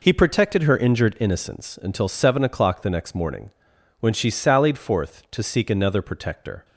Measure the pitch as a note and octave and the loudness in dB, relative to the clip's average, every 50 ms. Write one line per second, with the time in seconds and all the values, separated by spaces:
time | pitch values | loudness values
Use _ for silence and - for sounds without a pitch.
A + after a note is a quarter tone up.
0 | - F#3 F3+ - F#3 E3 - - G#3 G3+ - F#3 D#3 D3 C3+ - B2 B2 B2 A#2 | 4 2 4 4 2 2 4 0 0 2 2 0 2 2 2 4 4 2 2 4
1 | A#2+ A2 G#2+ - A2+ G2+ F2+ - - - - - - - - - - F#2+ G2 - | 2 0 0 0 -2 -2 -2 -2 -6 -10 -12 -14 -16 -18 -18 -10 -8 -8 -4 -2
2 | G#2 F#2 - - - C3+ B2+ C#3 C3+ B2+ - - A2 F#2 F2+ - - G2+ F2+ E2 | -4 -4 -2 2 2 2 2 2 -2 -2 0 2 0 0 0 -2 -4 -4 -4 -4
3 | - - - F2+ E2+ D#2 A#1 G1+ G#1 G2+ _ _ _ _ _ _ _ _ _ _ | -6 -6 -6 -4 -4 -4 -6 -8 -14 -18 _ _ _ _ _ _ _ _ _ _
4 | - A2+ G#2+ - - A#2 - - - D#3 C3+ C3+ D3 D#3 C#3+ - - - G#2+ E2+ | -2 0 0 0 -2 -2 -2 0 2 4 4 4 4 2 0 -2 -4 -2 -2 -2
5 | C#2+ - - - _ _ - - G#2+ - - B2 A2 - G#2+ G2 G2 G2 F#2 G2+ | -2 -6 -12 -20 _ _ -10 -8 -8 -2 -2 -2 -2 0 0 0 0 0 0 -2
6 | - - F#2+ - - - - _ _ - G1+ F2+ _ _ _ | -4 -4 -10 -8 -8 -10 -10 _ _ -14 -14 -14 _ _ _